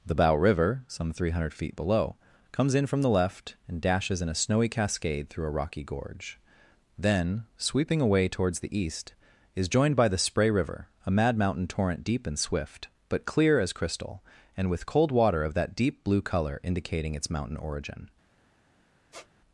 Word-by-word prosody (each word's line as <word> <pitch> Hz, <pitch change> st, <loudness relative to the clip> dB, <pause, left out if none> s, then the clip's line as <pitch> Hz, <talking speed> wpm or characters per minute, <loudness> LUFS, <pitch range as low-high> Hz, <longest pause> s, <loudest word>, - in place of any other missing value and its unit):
The -, -, -3 dB
Bow 80 Hz, -3 st, +6 dB
River, 110 Hz, -, +3 dB
some 80 Hz, -7 st, -5 dB
three 85 Hz, +2 st, -2 dB
hundred 80 Hz, -3 st, -3 dB
feet -, -, -7 dB
below, -, -, 0 dB, 0.4 s
comes 130 Hz, +2 st, +1 dB
in 140 Hz, +1 st, +3 dB
from 140 Hz, +1 st, 0 dB
the 130 Hz, -, +4 dB
left 95 Hz, -2 st, 0 dB
and 85 Hz, -2 st, -8 dB
dashes 95 Hz, +1 st, +1 dB
in 85 Hz, -, -2 dB
a 80 Hz, -, -5 dB
snowy 110 Hz, +7 st, +3 dB
cascade 85 Hz, -10 st, -2 dB
through 80 Hz, -, -6 dB
a 75 Hz, -, -3 dB
rocky 75 Hz, +1 st, -5 dB
gorge, 70 Hz, 0 st, -10 dB, 0.6 s
then, 100 Hz, +1 st, +1 dB
sweeping 155 Hz, +4 st, +1 dB
away 100 Hz, -6 st, +4 dB
towards 90 Hz, -2 st, -1 dB
the 105 Hz, -, -5 dB
east, 80 Hz, -6 st, -5 dB, 0.4 s
is 95 Hz, 0 st, -1 dB
joined 140 Hz, -, +4 dB
by 125 Hz, -3 st, +6 dB
the 95 Hz, -, -1 dB
Spray 100 Hz, +4 st, +3 dB
River, 100 Hz, -5 st, -1 dB, 0.2 s
a -, -, -2 dB
mad 110 Hz, +4 st, +4 dB
mountain 95 Hz, -3 st, 0 dB
torrent 90 Hz, -2 st, -2 dB
deep 115 Hz, +4 st, -2 dB
and 75 Hz, -2 st, -5 dB
swift, -, -, -3 dB, 0.2 s
but -, -, -2 dB
clear 155 Hz, 0 st, +5 dB
as 90 Hz, -, -1 dB
crystal, -, -, -6 dB, 0.3 s
and 95 Hz, -1 st, -1 dB
with 85 Hz, -1 st, -3 dB
cold 155 Hz, 0 st, +3 dB
water 110 Hz, -10 st, +4 dB
of 75 Hz, 0 st, -3 dB
that -, -, -2 dB
deep 130 Hz, +6 st, -1 dB
blue 100 Hz, 0 st, +2 dB
color 80 Hz, -6 st, -2 dB
indicating 85 Hz, -3 st, -3 dB
its 75 Hz, -, -4 dB
mountain 75 Hz, -6 st, -5 dB
origin. 75 Hz, -2 st, -9 dB
95 Hz, 180 wpm, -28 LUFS, 80-110 Hz, 0.6 s, Bow